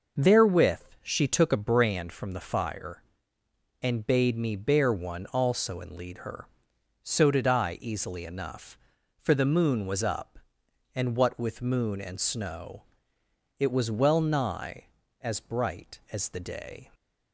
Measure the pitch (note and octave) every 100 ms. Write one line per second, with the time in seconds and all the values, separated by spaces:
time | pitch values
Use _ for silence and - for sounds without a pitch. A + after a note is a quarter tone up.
0 | _ - D3 A3 A3 F3 A2+ E2 - -
1 | - - C#3 - E3 A#2 G#2 A#2+ A#2 F#2
2 | F2 - G2+ F2+ - G#2 F2 E2+ F2 F2
3 | _ _ _ _ _ _ _ _ B2 A#2
4 | G#2+ B2+ B2 A#2 A2+ G2+ G#2+ D3 C3+ G2+
5 | F2 F2 F#2+ B2+ B2+ A#2+ - F2+ F2 E2+
6 | F2+ F2+ - - - _ _ _ _ _
7 | - - D3+ C#3 B2 B2+ F2+ - A#2 G#2
8 | G#2+ F2+ E2 F2+ E2 - - - _ _
9 | _ _ - C3+ C3+ E3 D#3+ A#2+ F#2+ G2
10 | G#2+ E2 - - _ _ _ _ _ C3
11 | B2 A#2 B2 - A#2 - B2 B2+ A2+ G2
12 | F#2+ F#2+ - A#2 F#2+ E2 - F#2 _ _
13 | _ _ _ _ _ _ C#3 B2+ A#2 G#2+
14 | C#3 D#3+ D#3 D3+ A#2 E2+ - - _ _
15 | _ _ B2 A2 _ A#2 A2+ E2 - -
16 | _ G2+ - - F2 E2+ - - C3 _
17 | _ _ _